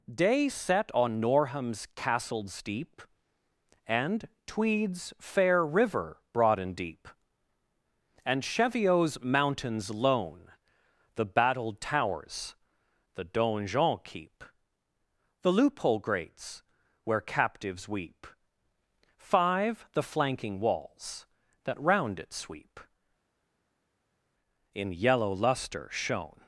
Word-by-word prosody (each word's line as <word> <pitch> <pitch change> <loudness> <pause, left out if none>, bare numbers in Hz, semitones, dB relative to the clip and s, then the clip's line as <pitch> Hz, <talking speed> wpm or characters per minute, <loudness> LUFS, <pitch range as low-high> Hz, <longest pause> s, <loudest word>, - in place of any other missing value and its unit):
Day 240 - +3
set 205 -4 0
on 120 -2 +2
Norham's 130 -2 +1
castled 115 -3 -2
steep, 100 +4 -8 0.8
And 140 - 0 0.2
Tweed's 215 -4 -1
fair 180 -3 +4
river, 200 +9 +1
broad 110 -3 +5
and 95 -1 -7
deep, 85 -3 -9 1.2
And 130 +1 +1
Cheviot's 185 - +3
mountains 130 -5 0
lone: 110 - 0 0.6
The 110 - 0
battled 115 +1 +1
towers, - - -2 0.6
the 95 - -8
donjon 105 0 +1
keep, - - -15 1.0
The 180 - +4
loophole 240 - +3
grates, - - -5 0.4
where - - 0
captives 95 -1 -2
weep, 100 -6 -8 0.9
five 195 +4 +2
The 150 - 0
flanking 130 -10 -2
walls 115 - -3 0.4
that - - -5
round - - +2
it - - -13
sweep, - - -11 1.9
In 100 -2 -5
yellow 110 +2 +3
lustre 120 +4 -1
shone. - - -3
125 Hz, 95 wpm, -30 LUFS, 105-180 Hz, 1.9 s, broad